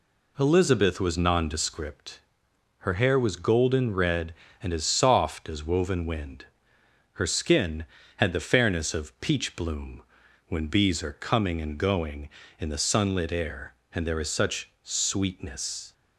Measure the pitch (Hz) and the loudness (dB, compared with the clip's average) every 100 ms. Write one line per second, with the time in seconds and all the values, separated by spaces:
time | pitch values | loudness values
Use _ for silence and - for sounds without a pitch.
0 | _ _ _ - 139 175 175 113 98 - | _ _ _ 0 4 6 6 6 4 2
1 | 90 80 87 87 78 82 - - 76 - | -2 2 2 2 0 -2 -4 -6 -10 -12
2 | - - _ _ _ _ _ _ - 92 | -20 -20 _ _ _ _ _ _ -4 2
3 | 131 135 117 85 87 117 127 131 127 92 | 2 4 2 0 2 4 4 2 0 2
4 | 87 85 82 - - _ 95 82 - - | 2 2 -4 -10 -20 _ -4 -2 -2 2
5 | 135 113 80 - - 78 76 90 90 90 | 4 4 2 -6 -10 -8 0 0 0 -2
6 | 82 78 69 64 - _ _ _ _ _ | -2 -6 -8 -14 -20 _ _ _ _ _
7 | _ - 90 - - 170 87 78 82 - | _ -6 -4 -2 2 2 2 -6 -10 -18
8 | - - 101 85 - 127 113 87 80 82 | -20 0 0 0 2 4 4 0 -2 -6
9 | 76 _ - 139 - - 82 76 67 62 | -8 _ -2 -2 -2 -6 -6 -6 -10 -16
10 | _ _ _ _ _ 80 78 101 98 82 | _ _ _ _ _ -4 0 2 2 0
11 | 76 - - 120 95 82 78 76 95 95 | -6 -10 -2 0 0 -2 -6 -2 0 0
12 | 78 73 73 - - _ 80 71 - 117 | -2 -8 -14 -18 -20 _ -6 -2 0 2
13 | 101 95 82 85 78 69 - _ _ 92 | 2 0 -2 -4 -4 -8 -16 _ _ -4
14 | 82 80 78 - 101 - - _ - - | -2 -2 -4 -2 -2 -2 -12 _ -8 -4
15 | - 101 95 92 78 - - - - _ | -2 0 -2 -4 -12 -10 -10 -10 -14 _
16 | _ | _